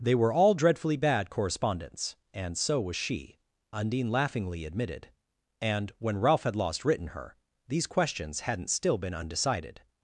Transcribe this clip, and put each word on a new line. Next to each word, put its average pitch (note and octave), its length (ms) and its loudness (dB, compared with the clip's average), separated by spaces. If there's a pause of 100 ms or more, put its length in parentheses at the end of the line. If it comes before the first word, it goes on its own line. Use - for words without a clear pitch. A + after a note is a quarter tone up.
They B2 120 6
were A2+ 180 6
all F#3+ 220 6
dreadfully D#3 420 4
bad C3 320 2
correspondents, F#2+ 840 -2 (180)
and F2+ 240 -6
so D3 240 0
was F2 160 -4
she. D2 420 -6 (360)
Undine A2 360 0
laughingly G#2+ 540 -2
admitted; E2 460 -6 (500)
and G#2 400 -2
when A2 180 -2
Ralph C3+ 260 4
had A2 120 -2
lost F2+ 300 -2
written E2+ 220 0
her C2 280 -12 (320)
these D3 180 -2
questions F2 560 -2
hadn't G2+ 280 -4
still D#3+ 280 0
been F2+ 160 -4
undecided. E2 680 -4 (220)